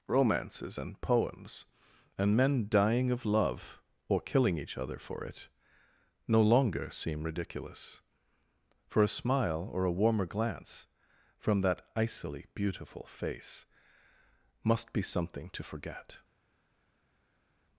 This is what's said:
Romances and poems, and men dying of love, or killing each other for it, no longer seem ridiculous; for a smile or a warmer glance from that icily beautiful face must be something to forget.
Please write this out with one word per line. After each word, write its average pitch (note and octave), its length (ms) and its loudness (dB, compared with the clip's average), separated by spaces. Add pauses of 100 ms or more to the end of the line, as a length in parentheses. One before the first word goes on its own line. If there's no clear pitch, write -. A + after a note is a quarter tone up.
Romances G2+ 720 0
and F2 240 -8
poems, - 640 -2 (520)
and G2+ 180 4
men C3 340 2
dying A2+ 420 4
of B2 140 -2
love, G#2 560 0 (260)
or F#2+ 140 2
killing A2+ 360 2
each C#2+ 200 -8
other C2+ 220 -6
for - 260 -8
it, - 240 -12 (760)
no A2+ 140 6
longer G#2+ 500 4
seem D#2 320 -2
ridiculous; D#2+ 800 -6 (840)
for G#2+ 160 4
a G#2 60 6
smile F#2+ 640 -2
or F#2 120 0
a F2+ 60 2
warmer G#2 340 2
glance G2+ 640 -6 (500)
from G2+ 240 2
that F#2 340 2
icily D#2 600 -2
beautiful G2 500 -4
face - 600 -8 (1000)
must - 300 0
be G2+ 100 0
something E2+ 480 -4
to - 120 -10
forget. - 560 -12 (1600)